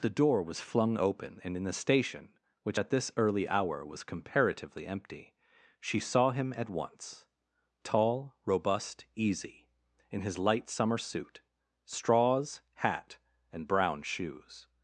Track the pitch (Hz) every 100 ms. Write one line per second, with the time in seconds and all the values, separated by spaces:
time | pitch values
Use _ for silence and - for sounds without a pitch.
0 | 113 101 147 117 82 80 - 120 110 113
1 | 95 98 - 95 92 90 92 90 - 139
2 | 120 - - _ _ _ 104 104 104 135
3 | - - 107 101 92 101 92 71 73 78
4 | - 87 73 147 113 - 73 82 78 98
5 | - 71 - _ _ _ _ _ - 107
6 | - 127 131 127 131 123 117 87 73 -
7 | - - _ _ _ _ _ _ - 110
8 | 113 123 139 _ - 92 101 101 - -
9 | - - 110 87 - - _ _ _ _
10 | _ 101 98 90 98 113 - - 113 113
11 | - - - - _ _ _ _ - -
12 | - 117 120 131 147 - _ - 117 76
13 | - - _ _ _ 82 78 95 92 73
14 | 71 - 85 67 - - - _